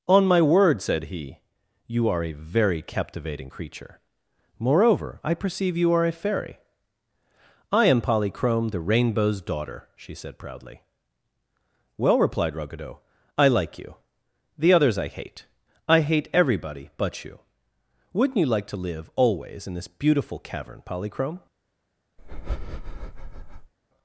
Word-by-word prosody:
"On 195 +2 +7
my 180 -2 +5
word," 160 - +5
said 80 -4 -2
he, 75 -8 -10 0.5
"you 115 -1 0
are 85 -3 -1
a 80 -1 -5
very 85 +3 0
captivating 75 -3 -7
creature; - - -13 0.6
moreover, 170 - +3
I 165 +2 +1
perceive 185 -1 -3
you 170 0 +3
are 170 0 +3
a 165 - -1
fairy." 205 +6 -4 1.1
"I 225 0 +5
am 125 -9 +5
Polychrome, 115 +1 0
the 95 - -4
Rainbow's 105 +1 +1
Daughter," 75 -3 -7
she - - -14
said - - -13
proudly. - - -14 1.1
"Well," - - +4
replied 80 -3 0
Ruggedo, 75 -2 -10 0.4
"I - - +7
like - - 0
you. - - -15 0.6
The 170 +5 +5
others 145 - +5
I - - -3
hate. - - -13 0.4
I 165 0 +7
hate 155 0 0
everybody 85 - +1
but - - -4
you! - - -16 0.7
Wouldn't 255 +6 +1
you 170 -6 +3
like 105 -4 -1
to 100 - -7
live 85 -4 -8
always 105 -5 0
in 95 - -7
this 90 +1 -8
beautiful 145 +10 0
cavern, - - -11
Polychrome? 135 - -6
115 Hz, 130 wpm, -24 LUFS, -, 1.1 s, On